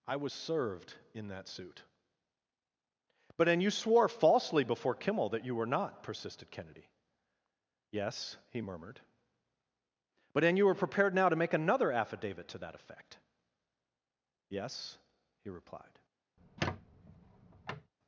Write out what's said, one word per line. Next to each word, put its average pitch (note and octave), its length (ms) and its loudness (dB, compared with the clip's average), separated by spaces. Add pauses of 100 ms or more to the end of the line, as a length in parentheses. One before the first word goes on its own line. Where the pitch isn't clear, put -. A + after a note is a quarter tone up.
I B2 100 -4
was C#3+ 180 -4
served A#2 600 -4 (180)
in A2 140 -10
that F#2+ 200 -12
suit. - 360 -16 (1500)
But" E3 100 4
"And E3+ 160 4
you G3+ 80 4
swore A3+ 360 4
falsely E3 560 4
before A#2+ 320 0
Kimmel F#3+ 340 0
that A2+ 160 -4
you B2 100 -4
were A2+ 100 0
not?" D3+ 380 -4
persisted - 480 -12
Kennedy. D#2+ 380 -14 (1000)
"Yes," - 460 -6 (140)
he A#2 100 -6
murmured. G2 420 -10 (1300)
"But" D3+ 100 4
"And F3 140 6
you G3+ 80 6
were F#3+ 80 8
prepared G3 400 2
now F#3 160 6
to E3 60 4
make E3 180 0
another F3 380 2
affidavit G2+ 580 -4
to - 100 -14
that E2 160 -12
effect?" - 420 -20 (1300)
"Yes," - 480 -8 (460)
he G#2 60 -10
replied. - 500 -16 (2000)